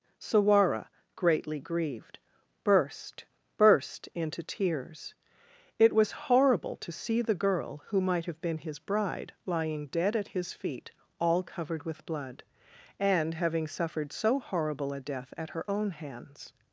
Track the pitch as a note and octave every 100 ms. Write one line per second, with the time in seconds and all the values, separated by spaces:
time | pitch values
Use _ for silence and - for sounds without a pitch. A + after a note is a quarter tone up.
0 | _ _ - G#3+ G3+ G3+ F#3 A2 - _
1 | _ - F3 D#3 - D3+ - E3+ D#3+ A#2
2 | - - _ _ _ _ - G3 C#3 -
3 | - - - _ _ _ G#3+ D#3 - -
4 | - F3 D#3 D#3+ D#3 - F#3+ D3+ C3 D#3
5 | - _ _ _ _ _ _ _ A3 G#3+
6 | G#3+ - - B3+ C#4 G#3+ - - - -
7 | - A3+ A3+ F3+ G3 F3+ - D3 - G3
8 | F#3 F3 E3 D#3+ E3+ D#3+ D#3 D3 - G#3
9 | G3 - - _ - E3+ D#3+ D3+ D3 E3
10 | F#3 G#3+ G3+ F#3 F3+ - F3+ B2+ - _
11 | _ _ E3+ F3 F3+ - D#3 D#3+ E3 D#3+
12 | - D#3 C3 B2 _ _ _ - - _
13 | G3 F#3 D#3+ D#3+ E3+ E3 D#3 - E3 -
14 | D3 - A3 C4+ - F3 D#3 C#3+ C#3 C#3
15 | C3+ C3+ C3 - D#3+ E3 - G3+ G#3+ E3
16 | D3 A#2+ D3+ C#3+ - _ _